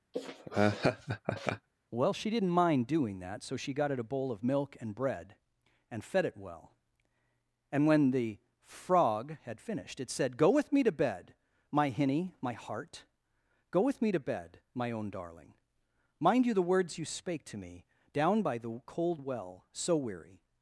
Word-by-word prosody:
Well, 130 - +2
she 215 - -3
didn't 210 -6 +1
mind 170 -8 +5
doing 115 -10 0
that, 90 +3 -10
so 135 - -6
she 140 +2 -5
got 145 0 +1
it 135 - -2
a 120 - -3
bowl 135 +2 -3
of 115 -3 -7
milk 140 +2 0
and 110 -4 -8
bread, 135 +6 -4 0.6
and - - -9
fed - - +2
it - - -6
well. - - -15 1.0
And 145 +1 +4
when 150 -4 +7
the 115 -6 -1 0.2
frog, 155 -5 +2
had - - -11
finished, - - -8
it - - -7
said: 125 - -1
"Go 155 - +7
with 295 0 +3
me 280 -1 +6
to 220 - +5
bed, - - -2 0.4
my 150 -1 +4
hinny, 145 +6 0
my 125 - -3
heart, 110 - -10 0.7
Go 175 - +5
with 270 +4 +1
me 220 - +4
to 175 - +1
bed, 90 -8 -7
my 120 -2 -3
own 110 -2 -5
darling; 85 -4 -13 0.7
Mind 255 +1 +6
you 240 - +3
the 185 -2 +2
words 185 -1 +2
you 160 - -5
spake 165 -1 -6
to 110 - -11
me, 90 -2 -15 0.3
Down 180 +9 +4
by 120 - -1
the 115 0 -9
cold 170 -3 -2
well, 115 -9 -8
so 175 -2 +1
weary." 95 - -7
140 Hz, 175 wpm, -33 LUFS, 115-175 Hz, 1.0 s, when